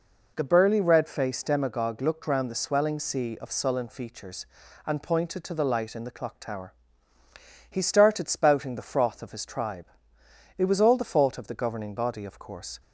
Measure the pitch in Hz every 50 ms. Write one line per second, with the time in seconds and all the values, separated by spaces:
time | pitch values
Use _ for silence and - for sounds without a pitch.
0 | _ _ _ _ _ _ _ - 147 131 175 175 190 202 214 214 190 170 165 160
1 | 151 - - 156 135 131 127 - - - 147 143 139 127 - 120 113 117 113 110
2 | 127 151 156 - - 160 139 135 135 120 117 - - - 143 139 151 156 151 147
3 | - - - 135 123 117 113 - - - - - - 135 127 127 120 113 - -
4 | 123 113 _ - - 95 90 - - _ _ - - - - - _ - 151 147
5 | - - 170 165 175 165 - 180 - - 170 151 147 135 123 113 113 110 - 117
6 | 117 120 _ - 131 113 _ _ - - 107 95 92 95 _ _ _ _ _ _
7 | _ _ _ _ _ _ _ - - - - - _ _ - 190 180 - - 202
8 | 208 220 214 - 160 - - - - 151 147 135 - 135 123 113 - - - 143
9 | 123 113 - - 117 101 - 107 - - - 139 117 107 98 90 85 _ _ _
10 | _ _ _ _ _ _ _ _ _ _ _ - 185 180 196 180 214 226 254 240
11 | 240 - - 156 143 131 - - 113 - 113 - 127 117 113 113 107 104 101 104
12 | 117 123 120 107 101 98 - - - - 101 87 90 - - - _ _